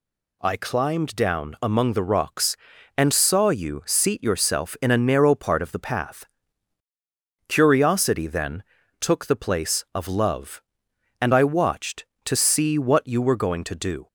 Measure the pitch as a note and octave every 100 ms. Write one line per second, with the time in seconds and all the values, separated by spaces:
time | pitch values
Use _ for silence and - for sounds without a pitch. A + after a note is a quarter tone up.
0 | _ _ _ _ F#2+ F#2+ - B2 C#3 E3
1 | D#3 - G#2 E2+ D2+ D#2 A#2 A2 B2 G#2+
2 | F#2 G2 D2+ - - - - - - -
3 | C#3+ - - F#3+ G#3+ B2+ D#2+ C#2+ - -
4 | F#3+ G#3 A2+ F#2 - D2 D#2+ - B2 A#2+
5 | B2 C3+ D3 C#3+ - D#2+ E2+ F2+ - A2+
6 | C#2+ - - _ _ _ _ _ _ _
7 | _ _ _ _ _ - D#3 C3+ D3 F#3+
8 | - F#2 D#2+ E2 D2 E2 - _ _ _
9 | - E3+ - C3+ - F2 D#2 - - F#2+
10 | F2+ F#2+ G#2+ C#2 C2+ - _ _ _ _
11 | _ _ B2 B2+ C#3 D#3+ C#3 D2+ - -
12 | - _ - C3 - - D#3 D3+ B2+ D3
13 | - A#2+ B2 A#2+ G2+ E2+ E2+ E2 F#2+ D2+
14 | -